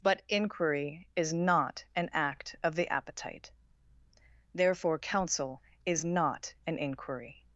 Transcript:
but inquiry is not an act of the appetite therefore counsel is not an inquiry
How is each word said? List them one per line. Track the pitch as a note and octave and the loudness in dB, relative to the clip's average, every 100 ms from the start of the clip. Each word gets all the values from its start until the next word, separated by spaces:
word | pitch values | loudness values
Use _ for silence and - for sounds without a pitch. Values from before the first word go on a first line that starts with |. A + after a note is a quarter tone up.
but | G3 F#3+ - | 4 2 0
inquiry | G#3 G#3 - E3 C#3+ C#3+ D#3+ - - | 0 0 0 0 2 -2 -8 -6 -2
is | D#3 | 0
not | E3 F3+ E3+ C3+ - - | 2 4 4 2 -4 -6
an | F3+ F3 | -4 -2
act | D#3+ D3 D#3 - - | 0 -2 -4 -14 -2
of | E3 D#3+ | -2 0
the | - | 0
appetite | - - - - D#2+ - - _ _ _ - - - - - _ | -2 -4 -12 -12 -12 -20 -20 _ _ _ -20 -20 -20 -20 -20 _
therefore | - F#3 F3+ E3+ D#3 | 2 2 4 0 0
counsel | - G3+ F3+ - C3+ C3 - _ - | 0 0 0 -2 -4 -8 -18 _ -2
is | E3 | 0
not | E3+ F3 D3+ - - - - | 2 2 2 0 -10 -8 -6
an | E3 | -2
inquiry | C#3+ C3+ - B2+ A#2+ - _ | -4 -4 -6 -8 -8 -18 _